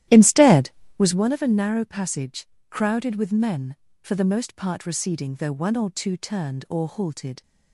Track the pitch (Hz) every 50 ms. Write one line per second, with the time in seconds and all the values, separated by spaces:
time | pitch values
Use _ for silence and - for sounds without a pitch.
0 | _ _ 233 226 202 - - - 294 269 180 139 131 - _ - - - - -
1 | 202 175 180 185 208 240 285 294 302 254 220 202 202 208 220 226 226 _ - 202
2 | 190 - - 151 135 131 _ - - _ _ _ _ _ - - 214 208 220 233
3 | 240 254 214 202 214 180 208 214 226 233 185 135 135 131 139 _ _ _ _ _
4 | _ - 202 180 196 190 196 226 247 - _ - 190 185 170 - - 175 160 -
5 | - 190 170 147 143 135 139 135 160 147 143 139 165 202 233 247 220 190 _ -
6 | - 202 185 175 - - 208 196 160 139 131 135 - _ 170 165 160 156 - -
7 | 202 160 143 - - 135 127 - _ _ _ _ _ _